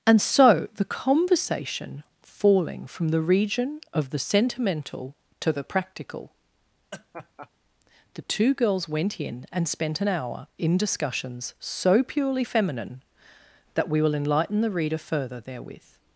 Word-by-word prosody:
And 225 -1 +8
so, 255 -2 +7
the 200 - -1
conversation 335 - 0 0.2
falling 195 -9 +1
from 160 +4 -3
the 160 0 +2
region 215 - +1
of 150 -5 -1
the 145 - -4
sentimental 190 - -1 0.3
to 160 - +1
the 140 -1 -5
practical, 190 +5 -6 1.8
the - - -10
two 245 +6 +2
girls 195 -9 0
went 160 +7 -2
in 125 -5 -7
and 175 -1 -2
spent 155 +3 -2
an 200 - 0
hour 150 -8 -3
in 170 +2 +1
discussions 130 -10 -3
so 190 +7 +3
purely 270 -2 -1
feminine 140 - -2 0.7
that - - 0
we 155 0 +1
will 155 -1 +2
enlighten 150 +8 0
the 225 -1 +1
reader 160 -3 -2
further 130 -6 -5
therewith. 125 +1 -14
175 Hz, 135 wpm, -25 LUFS, 150-215 Hz, 1.8 s, And